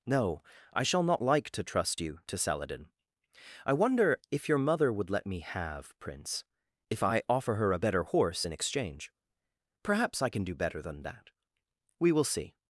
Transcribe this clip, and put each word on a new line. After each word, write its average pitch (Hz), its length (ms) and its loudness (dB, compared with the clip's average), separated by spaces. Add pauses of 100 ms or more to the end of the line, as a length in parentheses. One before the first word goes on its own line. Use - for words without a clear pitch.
No, 117 360 2 (320)
I 127 100 0
shall 180 200 2
not 170 200 2
like 135 300 2
to 101 120 -6
trust - 380 0
you 78 280 -6
to 95 100 -6
Saladin. 73 500 -4 (760)
I 139 80 2
wonder 214 460 4 (100)
if - 180 -4
your 151 100 4
mother 147 340 2
would 98 180 -4
let 101 160 0
me 92 140 -4
have 80 600 -8
Prince, - 440 -10 (460)
if 113 120 -2
I 110 280 2
offer 123 260 0
her 104 160 2
a 90 80 2
better 92 240 2
horse 95 420 0
in 85 80 -4
exchange. 78 600 -6 (720)
Perhaps 113 400 -2
I 127 80 2
can 104 140 -2
do 90 120 -4
better 80 260 -2
than 76 220 -10
that. - 260 -12 (720)
We 170 120 6
will 151 120 4
see." - 320 -4 (140)